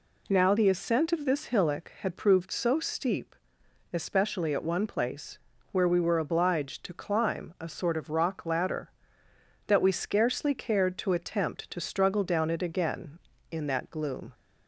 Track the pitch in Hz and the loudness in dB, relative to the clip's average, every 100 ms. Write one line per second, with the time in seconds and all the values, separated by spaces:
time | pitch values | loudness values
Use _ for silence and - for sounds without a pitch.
0 | _ _ _ 190 185 208 202 185 - 240 | _ _ _ 2 4 4 4 2 0 0
1 | 320 320 285 285 - 240 160 147 - - | 2 0 0 -2 0 0 2 0 -6 -6
2 | 190 - 214 185 180 - 233 311 - - | -6 0 4 4 2 -4 0 0 -2 -4
3 | 254 160 - - _ _ _ _ _ 170 | -2 -2 -4 -20 _ _ _ _ _ -6
4 | - 190 208 - 160 143 160 175 214 - | 0 0 0 -2 -2 -2 0 -2 -2 -2
5 | 123 - - - _ - _ 185 180 175 | -4 -4 -14 -18 _ -20 _ 0 4 4
6 | 170 165 147 170 180 170 139 - - - | 4 2 2 2 2 2 -2 -8 -12 -14
7 | - 202 214 113 - - 165 - 175 160 | -2 0 0 -2 -8 -10 -12 -2 -2 -2
8 | 147 160 175 196 165 165 185 - - _ | -2 0 0 -2 -4 -2 0 -4 -8 _
9 | _ _ _ _ _ _ - 202 190 185 | _ _ _ _ _ _ 0 4 4 0
10 | - 202 240 - 294 285 - 208 185 185 | -2 2 2 2 -2 -2 0 2 2 0
11 | - 175 - 208 151 92 - - - - | 0 -2 0 -2 -2 -4 -10 -8 -6 2
12 | 190 202 185 170 160 170 175 165 160 - | 2 2 0 0 2 0 -2 0 0 -2
13 | - 156 _ _ _ 160 147 131 - 156 | -8 -16 _ _ _ -6 -2 -2 -4 -4
14 | 147 123 117 - _ _ | -4 -4 -10 -18 _ _